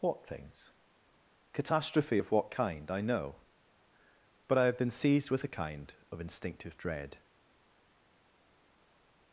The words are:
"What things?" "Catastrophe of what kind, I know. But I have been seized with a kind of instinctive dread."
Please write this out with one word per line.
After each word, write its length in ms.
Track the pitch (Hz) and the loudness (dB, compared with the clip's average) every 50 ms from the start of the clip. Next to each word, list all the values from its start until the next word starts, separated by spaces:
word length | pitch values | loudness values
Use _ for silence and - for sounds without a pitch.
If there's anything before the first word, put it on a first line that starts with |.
"What 240 | - 175 - - - | 0 0 -2 -2 -8
things?" 480 | - - 69 69 73 - - - - _ _ _ _ _ _ _ _ _ _ _ _ _ _ _ _ - | -12 -12 -12 -12 -14 -14 -14 -16 -16 _ _ _ _ _ _ _ _ _ _ _ _ _ _ _ _ -4
"Catastrophe 640 | - 139 - 160 156 147 - - 156 147 - 120 | -2 0 2 2 2 2 2 2 2 2 4 2
of 160 | 101 92 - | 2 2 4
what 200 | 107 107 - - | 2 2 2 0
kind, 380 | - - 123 98 82 73 76 78 | -2 -2 -2 -2 -2 -6 -6 -4
I 120 | 92 98 | -4 -2
know. 400 | 104 113 123 101 73 69 71 - - _ _ _ _ _ _ _ _ _ _ _ _ _ _ _ _ _ _ _ _ | 0 0 0 -2 -2 -6 -10 -14 -20 _ _ _ _ _ _ _ _ _ _ _ _ _ _ _ _ _ _ _ _
But 100 | - 131 | 4 4
I 100 | 127 127 | 6 6
have 100 | 123 123 | 4 4
been 140 | - 127 120 | 2 0 0
seized 380 | - - - 143 143 143 139 - | 2 2 4 6 4 4 4 0
with 140 | 135 131 - | -2 -2 -2
a 120 | - - | -6 -4
kind 380 | - 82 78 76 73 71 - - _ _ _ | -4 -4 -4 -6 -8 -12 -14 -18 _ _ _
of 100 | - 82 | -10 -8
instinctive 560 | 85 85 - - - 90 82 - - 85 - | -6 -6 -6 -4 -6 -6 -8 -8 -12 -14 -12
dread." 440 | - - 90 80 73 71 71 - - _ _ _ _ _ _ _ _ _ _ _ _ _ _ _ _ _ _ _ _ _ _ _ _ _ _ _ _ _ _ _ _ _ _ _ _ _ _ _ _ _ _ | -6 -6 -4 -4 -4 -6 -10 -14 -18 _ _ _ _ _ _ _ _ _ _ _ _ _ _ _ _ _ _ _ _ _ _ _ _ _ _ _ _ _ _ _ _ _ _ _ _ _ _ _ _ _ _